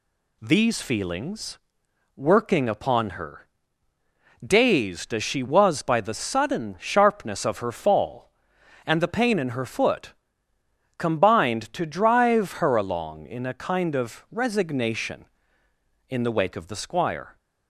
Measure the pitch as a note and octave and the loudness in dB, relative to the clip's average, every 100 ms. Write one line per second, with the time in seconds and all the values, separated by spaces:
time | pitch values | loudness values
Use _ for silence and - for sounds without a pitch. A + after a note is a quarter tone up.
0 | _ _ _ _ A2 F3+ A3+ - - A2 | _ _ _ _ 2 4 4 -2 -2 -2
1 | F#2 F2 C#3+ G#3+ - - _ _ _ _ | -2 -4 -6 -10 -12 -16 _ _ _ _
2 | _ - C#3 G#3 A3 E3+ B2 G#2+ C3+ A#2+ | _ -4 4 4 4 0 0 -2 0 0
3 | G#2+ E2+ D#2 C#2 _ _ _ _ _ _ | 0 -8 -12 -14 _ _ _ _ _ _
4 | _ _ _ _ A#2+ G#3 B3+ E3+ G2+ E2+ | _ _ _ _ 2 4 4 2 0 -8
5 | - A2+ - C#3+ B2+ E3+ G3+ C#3+ - A#2+ | -6 -4 -4 -4 2 4 4 2 0 0
6 | G#2+ - - C4+ C#4+ A#3 G#2+ F#2 - G3+ | -2 -8 -4 -2 0 -2 -6 -10 0 6
7 | G3+ - A2+ G2 A#2+ - A#2+ - G3+ F3+ | 6 4 -8 -4 -4 -2 -6 0 2 4
8 | D#2+ C2 _ _ _ _ _ - - D#3+ | 2 -6 _ _ _ _ _ -14 -2 0
9 | E3+ G3 A#3+ G3 B2+ A#2+ B2+ - C4 F2+ | 0 0 2 2 -2 -6 -8 0 0 0
10 | - _ _ _ _ _ _ _ _ - | -8 _ _ _ _ _ _ _ _ -6
11 | E3+ D#3+ G3 A3+ C#3 A2+ A2 - D#3+ D3+ | -4 4 6 6 4 0 -6 -8 -8 0
12 | A3 A#3+ A#3+ A#3 F#3+ - D#3+ A#2 G2 F2 | 2 4 4 2 0 -2 2 2 0 -4
13 | D#2 D#2 D2 A#2+ B2+ B2 - F#3 F3 C#3 | -6 -10 -12 -8 -8 -8 -4 -2 0 -2
14 | A#2 - _ D3+ B3+ G#3 E3+ C#3 A2+ A2 | -4 -10 _ -6 -2 -2 -2 -2 -2 -4
15 | - D2 - _ _ _ _ _ _ _ | -8 -10 -18 _ _ _ _ _ _ _
16 | _ B2+ A#2+ A2 F#2 G#2 E2 G#2+ - F3+ | _ -4 0 0 0 -4 -10 -12 -4 -2
17 | C#3+ D#2 - _ _ _ | 0 -2 -10 _ _ _